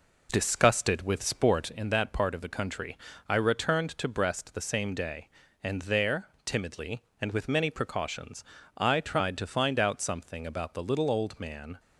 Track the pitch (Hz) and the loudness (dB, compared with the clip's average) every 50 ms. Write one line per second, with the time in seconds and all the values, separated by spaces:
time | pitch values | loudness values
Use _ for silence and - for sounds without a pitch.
0 | _ _ _ _ _ - - 101 - - - - - 117 - - - - 90 82 | _ _ _ _ _ 0 0 0 2 2 4 8 8 8 8 6 2 2 0 2
1 | 92 95 98 - - - - - 139 120 95 80 - - - - 107 104 110 110 | 2 0 0 0 0 -6 0 4 4 6 6 4 0 -6 -8 -6 -2 0 2 0
2 | 107 - - - 101 92 90 85 78 78 - - 101 92 - - 85 - - _ | 0 0 0 0 0 0 0 -4 -8 -6 -4 -4 -4 -4 -4 -6 -8 -10 -10 _
3 | - - - - - - 101 110 110 113 117 - - - 160 160 165 156 - - | -18 -18 -18 -18 -2 2 2 4 6 4 2 4 2 2 2 2 0 -4 -6 -4
4 | - 135 107 107 98 90 - - - - _ 98 - - - 107 101 101 92 90 | -4 -2 0 2 2 2 0 -4 -10 -10 _ -8 -4 -2 -2 -2 0 -2 -2 -2
5 | 87 80 76 78 - _ _ - - _ _ _ - 98 101 95 87 98 107 104 | -4 -4 -6 -10 -14 _ _ -20 -20 _ _ _ -6 -4 -4 -4 0 2 2 4
6 | 104 104 131 170 196 - _ _ _ - - 117 92 85 - - 76 80 110 120 | 4 2 0 -2 -4 -10 _ _ _ -2 -2 -2 -2 -2 -8 -8 -8 -8 -8 -10
7 | _ _ _ _ 104 104 101 107 - - 139 156 160 156 - - 120 - - 101 | _ _ _ _ -4 -2 -2 -2 -2 0 0 0 0 0 -2 -6 -6 -4 -2 -2
8 | 80 - - - - - - - - - - - - - _ - 107 117 135 156 | -2 -2 -6 -10 -10 -12 -14 -16 -16 -18 -20 -20 -20 -20 _ 0 2 2 2 2
9 | 160 - - 160 - 92 90 - 101 - - 127 131 139 135 120 107 104 98 - | 0 -2 0 0 0 0 -2 -4 -6 -4 0 0 0 2 2 2 2 2 2 -2
10 | - - 90 85 - - - 82 80 82 78 90 85 80 - 90 87 92 131 147 | -4 -4 -4 -4 -6 -10 -10 -8 -8 -6 -6 -6 -6 -4 -6 -6 -2 0 0 0
11 | 156 147 117 110 110 104 - - 101 80 76 73 71 78 87 - _ _ _ | 2 2 2 0 0 -4 -6 -10 -10 -10 -8 -10 -10 -12 -14 -14 _ _ _